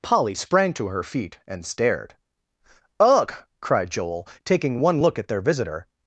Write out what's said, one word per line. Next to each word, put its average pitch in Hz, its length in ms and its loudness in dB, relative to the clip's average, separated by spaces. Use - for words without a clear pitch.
Polly 139 320 2
sprang 180 400 0
to 104 140 -4
her 95 160 -4
feet 101 440 -6
and 90 180 -10
stared. 104 500 -2
"Ugh!" 226 320 6
cried 92 300 0
Joel, 85 360 -6
taking 139 360 0
one 156 240 2
look 165 160 2
at 107 100 -8
their 101 140 -2
visitor. 101 460 -2